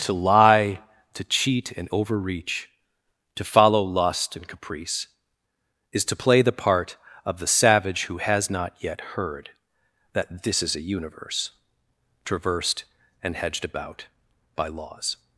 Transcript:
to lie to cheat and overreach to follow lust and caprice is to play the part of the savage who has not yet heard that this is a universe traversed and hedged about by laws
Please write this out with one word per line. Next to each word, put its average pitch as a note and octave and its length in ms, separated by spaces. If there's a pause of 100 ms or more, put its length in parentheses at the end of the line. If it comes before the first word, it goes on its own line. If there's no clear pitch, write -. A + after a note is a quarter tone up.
to - 120
lie G#2 640 (340)
to - 100
cheat - 500
and F2 180
overreach G2 760 (680)
to - 80
follow G#2+ 400
lust F2+ 520
and - 120
caprice - 600 (840)
is G2+ 140
to - 100
play B2+ 280
the A#2+ 120
part F2+ 420 (300)
of F2+ 140
the E2+ 60
savage G2+ 600
who F2 120
has G2+ 320
not F2+ 300
yet - 220
heard D2+ 500 (600)
that F2+ 320
this G#2 180
is E2+ 120
a D#2 60
universe E2+ 720 (760)
traversed F2 600 (380)
and F2 120
hedged - 300
about D2+ 420 (480)
by D#2 140
laws - 500 (180)